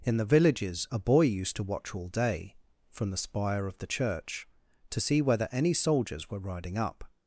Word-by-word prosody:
In 120 -3 +1
the 110 - 0
villages 105 - +4
a 115 - -2
boy 130 - +6
used 95 -9 0
to 105 - -3
watch 100 0 -6
all 90 -3 -8
day, 115 +5 -2 0.3
from 105 -3 -4
the 95 - -7
spire 100 0 -2
of 95 - -10
the - - -9
church, - - -3 0.4
to - - -3
see 145 +1 +3
whether 120 -6 +2
any 155 +8 +2
soldiers 125 - 0
were 100 - -6
riding 90 0 -7
up. 110 -3 -4
105 Hz, 200 wpm, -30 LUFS, 95-125 Hz, 0.4 s, boy